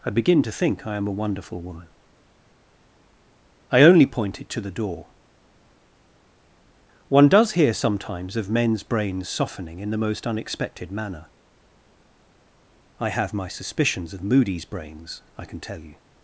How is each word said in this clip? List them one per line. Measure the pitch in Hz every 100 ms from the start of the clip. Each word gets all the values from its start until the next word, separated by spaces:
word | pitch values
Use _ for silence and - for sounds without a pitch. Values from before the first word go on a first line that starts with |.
I | 120
begin | 107 113 170
to | 117
think | - 156 95 107
I |
am | 104 101
a |
wonderful | 98 107 95 - 90
woman | 87 85 85 _ _ _ _ _ _ _ _ _ _ _ _ _ _ _ _ _ _
I | 131
only | 151 185
pointed | 135 - 101 - -
to | -
the | 101
door. | 92 104 82 - _ _ _ _ _ _ _ _ _ _ _ _ _ _ _ _ _ _ _ _
One | 135 143
does | 196 226
hear | 175 139
sometimes | 107 113 101 - 90 92 110
of | 98
men's | 113 117 110
brains | - 117 104 92 85
softening | - 139 - 82 87
in | 104
the | 107
most | 110 107 120
unexpected | 110 - - 127 - 87
manner. | 101 107 80 80 _ _ _ _ _ _ _ _ _ _ _ _ _ _ _ _ _
I | 110
have | 110 98
my | 101 90
suspicions | - - - 143 - 85
of | 95
Moody's | 98 135 110 87 -
brains, | 95 76 78 80 - _ -
I | 90
can | 85
tell | - 92
you." | 80 76 _ _